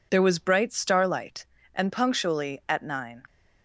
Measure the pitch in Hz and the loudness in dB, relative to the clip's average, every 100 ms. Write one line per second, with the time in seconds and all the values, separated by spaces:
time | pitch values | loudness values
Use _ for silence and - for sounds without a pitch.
0 | _ 190 190 175 - 190 240 - - 185 | _ 4 4 2 2 2 2 -4 0 2
1 | 190 143 98 - - _ _ - 190 220 | 2 -2 -6 -16 -20 _ _ -4 -2 0
2 | 254 254 180 156 143 139 - 156 151 139 | 0 0 -2 -2 -4 -8 -4 -4 -2 -6
3 | 120 120 - _ _ _ | -8 -16 -20 _ _ _